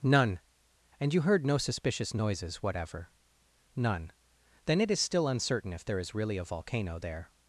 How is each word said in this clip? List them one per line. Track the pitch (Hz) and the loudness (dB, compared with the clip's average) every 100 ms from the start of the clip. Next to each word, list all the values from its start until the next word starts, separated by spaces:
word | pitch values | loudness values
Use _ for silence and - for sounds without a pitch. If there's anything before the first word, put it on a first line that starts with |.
"None." | 135 139 120 90 _ _ _ _ _ _ | 6 6 6 0 _ _ _ _ _ _
"And | 143 | 2
you | 175 | 2
heard | 156 202 139 | 4 4 4
no | 143 | 0
suspicious | - - 135 - 117 | 0 -2 -2 -2 -4
noises | 107 107 95 85 - | 0 0 -2 -6 -4
whatever?" | 101 90 82 82 85 _ _ _ _ _ _ - | -4 -4 -6 -10 -14 _ _ _ _ _ _ -2
"None." | 117 90 82 _ _ _ _ _ - | -2 -2 -6 _ _ _ _ _ 0
"Then | 165 | 2
it | 214 | 2
is | 202 | 0
still | - 180 151 | 0 2 2
uncertain | 127 - 120 98 | 0 0 -2 -2
if | 85 | -6
there | - 98 | -4 -4
is | 85 | -2
really | 107 107 98 | -2 -2 -2
a | |
volcano | 87 85 - 117 92 82 | -4 -8 -4 -4 -4 -6
there?" | 87 80 80 _ | -6 -8 -12 _